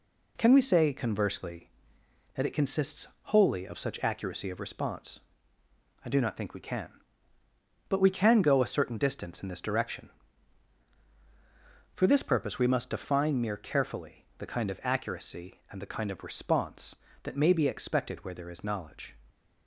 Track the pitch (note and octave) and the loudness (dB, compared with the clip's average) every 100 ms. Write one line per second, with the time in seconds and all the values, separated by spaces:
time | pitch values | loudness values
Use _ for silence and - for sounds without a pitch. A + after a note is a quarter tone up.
0 | _ _ _ - A#3 C#4 C4 F3 D#3 B2+ | _ _ _ 2 6 8 6 4 4 0
1 | B2 G#2 G2+ - F2 F2 - _ _ _ | -2 2 0 0 -6 -10 -16 _ _ _
2 | _ _ _ - C3+ - C#3 - C#3 - | _ _ _ -4 -2 0 0 0 -2 -4
3 | - _ - G#3+ F3+ G2 F#2+ F2 A#2 - | -8 _ 2 4 4 2 -6 -6 -6 -2
4 | A#2 A2 G2 F2+ F#2+ F2+ G2+ - C#3 F#2 | -4 -2 -4 -4 -6 -6 -8 -4 -4 -4
5 | - - _ _ _ _ _ _ _ _ | -12 -16 _ _ _ _ _ _ _ _
6 | - C#3 A#2+ - G#2+ F#2+ - A#2 E2 - | -2 0 0 -2 -8 -8 -6 -6 -6 -16
7 | _ _ _ _ _ _ _ _ _ F#3+ | _ _ _ _ _ _ _ _ _ 4
8 | F#3+ - G#3 A#3 D3+ C#3 B2 - C#3 A2+ | 4 6 6 6 6 4 4 2 0 0
9 | C#3 - F2+ - G2 F2+ - G#2+ A#2 - | 0 -2 -8 -8 -6 -6 -2 -2 -2 -8
10 | - _ _ _ _ _ _ _ _ _ | -12 _ _ _ _ _ _ _ _ _
11 | _ _ - - _ _ - - _ - | _ _ -20 -20 _ _ -20 -20 _ 0
12 | F#3+ C#4 - A#2 G#2 - B2 B2+ - A2+ | 4 4 2 0 0 0 2 2 -2 -6
13 | - C#3 D#3 C3+ A#2 G#2 - C#3+ C3 G2 | 0 0 2 0 -2 -4 -2 -2 -2 -6
14 | D#2+ - _ _ G2 A#2+ G#2 G2 B2+ C3 | -10 -18 _ _ -6 -2 -2 -2 -2 -2
15 | - F2+ - F2+ F2+ - _ G2 G2 - | -4 -6 -6 -8 -10 -16 _ -12 -8 -6
16 | G#2+ F#2+ - - - D3+ E2+ - - - | -4 -6 -4 -4 0 -2 -2 -8 -10 -10
17 | _ - - C#3 D3+ E3 C#3+ A2 - D3 | _ -14 -8 0 2 4 2 0 -2 -2
18 | - E2+ F#2 F2 E2+ F2 G#2 G2+ D#2 - | -4 -8 -8 -8 -8 -8 -6 -6 -8 -16
19 | - - - _ _ _ | -18 -18 -20 _ _ _